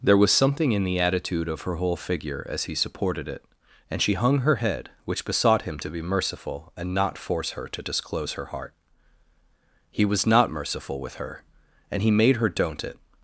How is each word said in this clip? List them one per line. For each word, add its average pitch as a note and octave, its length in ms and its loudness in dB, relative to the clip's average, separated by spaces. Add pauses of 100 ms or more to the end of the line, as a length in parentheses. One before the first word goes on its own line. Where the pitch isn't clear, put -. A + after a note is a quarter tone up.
There G2+ 140 8
was G2 140 6
something C#3 400 2
in G2+ 120 2
the F2+ 160 0
attitude F2 480 0
of D#2+ 140 -4
her F2+ 140 -2
whole F2 200 0
figure D2+ 540 -4
as D#2 140 -4
he D#2+ 100 -6
supported E2 540 -4
it, D2+ 160 -8 (460)
and - 120 -4
she G#2 120 0
hung A#2+ 260 2
her C3 160 2
head, G2+ 340 -4 (160)
which - 200 -4
besought A2 380 2
him D2+ 160 -6
to E2+ 120 -8
be E2 120 -6
merciful E2+ 760 -4
and F2+ 160 -4
not G2 240 0
force - 340 -4
her C2 160 -8
to - 140 -10
disclose D2+ 520 -4
her C#2+ 120 -8
heart. - 280 -10 (1160)
He G#2+ 140 2
was G2+ 200 0
not A2+ 240 6
merciful D2+ 500 -6
with B1+ 160 -8
her, - 280 -10 (480)
and G2+ 100 0
he A2 100 6
made A2+ 260 6
her A2+ 100 2
don't E2 360 -2
it. - 140 -10 (260)